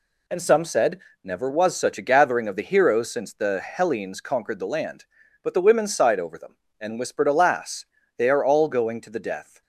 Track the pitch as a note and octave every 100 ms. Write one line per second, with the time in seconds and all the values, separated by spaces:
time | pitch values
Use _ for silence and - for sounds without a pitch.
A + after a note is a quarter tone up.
0 | _ _ _ F3+ F3 D#3 E3 A#2 C#3+ F#3
1 | - _ F#2 F2+ C3 D3 F3+ - G#2+ -
2 | G2 C3 C#3+ A#2+ G#2+ F#2+ G2 G3 E3 A2
3 | A#2 - G2+ - G#2 F#2+ - - F#3 A#2
4 | F#2+ F#2+ - C3 G#2+ G#2 F#2+ D#3 G2+ C#2
5 | _ _ _ _ D#3 F#3 F#3+ A3+ G#3 -
6 | C3 G2 E2+ D#2+ - _ _ _ G#2+ A2+
7 | B2 - C#3+ D3 F3 F2+ - - - _
8 | _ - A#2+ C#3+ A#2+ D3 D#3 B2+ A2+ A2+
9 | G#2+ A2 F2+ D2+ - _